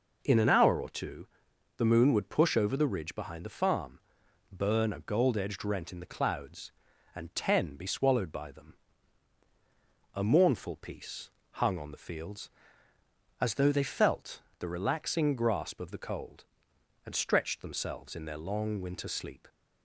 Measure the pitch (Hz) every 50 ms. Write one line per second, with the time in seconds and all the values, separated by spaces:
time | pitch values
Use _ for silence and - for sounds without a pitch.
0 | _ _ _ _ _ - 123 113 110 127 185 233 240 135 90 76 67 - - -
1 | - 78 71 76 90 _ _ _ _ _ _ _ _ _ _ - 120 113 113 117
2 | 123 143 131 104 98 _ - - 165 165 - 113 104 104 127 139 151 131 101 85
3 | 78 78 - - 87 87 87 82 87 104 - - 185 190 160 98 73 64 65 -
4 | _ _ _ _ _ _ _ _ _ _ 95 87 101 101 110 113 110 110 92 76
5 | 76 - 104 110 127 131 113 107 95 104 104 - - 104 104 95 82 - 92 87
6 | 87 _ - - 135 113 87 73 71 73 85 - - - _ _ _ _ _ _
7 | _ _ _ 87 82 82 _ - - - 208 175 101 78 71 71 87 - - -
8 | 135 135 131 120 98 80 76 76 76 73 65 - 73 78 - _ _ _ _ _
9 | _ _ _ _ _ _ _ _ _ _ _ _ _ _ _ _ _ _ _ _
10 | _ _ _ 98 101 104 127 175 185 170 123 - - 92 80 - - - - -
11 | - - - - - - _ _ _ _ - - 123 107 95 82 73 73 73 -
12 | - - 87 78 80 90 104 - - - _ _ - - _ _ _ _ _ _
13 | _ _ _ _ _ _ _ _ 131 120 - - 139 143 139 143 139 - - -
14 | 220 165 85 - _ - - - _ _ _ _ - 85 87 87 95 120 147 160
15 | - - - 165 151 147 139 117 117 113 101 82 76 - - - 90 85 101 -
16 | - - 104 82 67 - 69 - - _ _ _ _ _ _ _ _ _ _ _
17 | _ 104 90 - - - 214 160 - - - _ - 82 76 - - 87 71 -
18 | - - - 85 80 78 76 76 80 90 104 107 107 107 107 101 90 90 92 -
19 | - 95 - - - 76 69 - _ - _ _ _ _ _ _